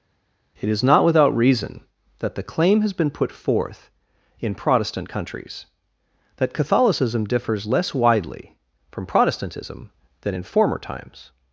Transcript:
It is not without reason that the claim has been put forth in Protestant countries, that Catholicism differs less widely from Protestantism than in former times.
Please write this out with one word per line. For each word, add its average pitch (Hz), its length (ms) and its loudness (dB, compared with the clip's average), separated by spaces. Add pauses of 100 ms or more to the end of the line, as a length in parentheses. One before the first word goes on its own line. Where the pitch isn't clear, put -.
(600)
It 104 80 0
is 107 140 0
not 156 220 4
without 151 320 4
reason 117 480 0 (340)
that 107 160 -6
the - 80 -6
claim 190 380 2
has 208 120 -2
been 151 180 0
put 135 200 -2
forth - 600 -4 (480)
in 101 160 -2
Protestant 110 560 0
countries, - 580 -10 (720)
that 127 160 -2
Catholicism 143 720 2
differs 107 420 -2
less 139 260 -2
widely 117 640 0 (360)
from 95 140 -8
Protestantism - 840 -2 (300)
than 95 140 -2
in 92 100 -4
former 190 340 2
times. - 560 -12 (180)